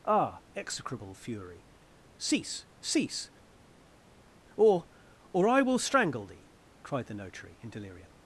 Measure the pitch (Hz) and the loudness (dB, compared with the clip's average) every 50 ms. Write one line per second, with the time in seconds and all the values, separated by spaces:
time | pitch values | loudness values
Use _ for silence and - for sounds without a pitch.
0 | - 214 214 208 156 110 - - - - - 202 - - - - - - 131 107 | 2 2 2 4 2 0 -2 -10 -20 -14 -12 -12 -10 -8 -10 -8 -8 -8 -10 -10
1 | 104 95 95 - - - 113 104 92 90 87 - - - - - - - - - | -10 -14 -16 -14 -10 -10 -10 -10 -10 -14 -16 -18 -20 -20 -20 -20 -20 -20 -20 -20
2 | - - - - - - 302 254 160 - - - - - - - - - - 320 | -20 -20 -14 -8 -2 0 0 0 0 -6 -12 -12 -14 -18 -20 -12 -8 -2 0 0
3 | 165 - - - - - - - - - - - - - - - - - - - | 0 0 -6 -10 -10 -12 -18 -20 -20 -20 -20 -20 -20 -20 -20 -20 -20 -20 -20 -20
4 | - - - - - - - - - - - - 214 220 190 170 - - - - | -20 -20 -20 -20 -20 -20 -20 -20 -20 -14 2 6 8 8 8 6 0 -6 -20 -20
5 | - - - - - - - 180 185 226 254 269 269 254 254 226 - - - 269 | -20 -20 -20 -20 -20 -2 0 2 4 6 6 4 4 4 2 2 2 4 4 4
6 | 233 165 123 117 101 92 92 - - - - - - - - - - - 147 131 | 4 4 0 -4 -8 -10 -16 -20 -20 -20 -20 -20 -20 -20 -20 -20 -10 -6 -6 -6
7 | 113 - 110 104 101 90 - - - 87 87 - - 113 - 113 101 95 90 87 | -6 -6 -10 -12 -12 -12 -14 -16 -18 -18 -20 -16 -16 -12 -12 -12 -12 -12 -14 -18
8 | 87 - - - - | -20 -20 -20 -20 -20